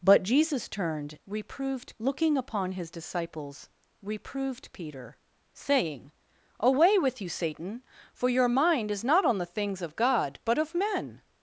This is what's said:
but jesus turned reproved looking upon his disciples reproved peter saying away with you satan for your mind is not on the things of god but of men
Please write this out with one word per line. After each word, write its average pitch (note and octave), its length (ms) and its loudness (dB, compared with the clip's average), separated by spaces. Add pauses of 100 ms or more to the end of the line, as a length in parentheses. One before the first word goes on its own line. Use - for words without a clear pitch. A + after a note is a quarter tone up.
but F#3 200 8
jesus C4+ 440 2
turned D#3 600 -4
reproved B3 720 -6
looking C#4+ 380 2
upon F#3+ 360 -2
his F3+ 180 -6
disciples D#3+ 800 -8 (340)
reproved A#3+ 720 -6
peter C#3 440 -10 (360)
saying D#3+ 580 -2 (480)
away D#4 400 4
with C4+ 220 0
you F#3 80 -6
satan F3 540 -6 (300)
for B3+ 160 0
your B3 200 4
mind B3+ 420 2
is G#3 140 -4
not E4+ 200 4
on A#3 120 4
the F3+ 80 0
things G3+ 360 -4
of D#3+ 140 -6
god G#3+ 480 0
but A#3 160 2
of D4+ 160 -2
men C4+ 460 -2 (220)